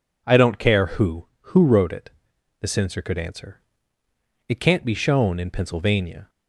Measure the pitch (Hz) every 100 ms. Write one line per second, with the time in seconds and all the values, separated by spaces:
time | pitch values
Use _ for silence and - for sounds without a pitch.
0 | _ _ - 127 120 104 123 104 92 -
1 | 95 85 - _ - 185 160 107 90 -
2 | - _ _ _ _ _ 104 - 98 -
3 | - 87 85 - - - _ _ _ _
4 | _ _ _ _ - 120 156 180 120 107
5 | - 139 107 87 87 - 87 85 101 104
6 | 87 87 95 _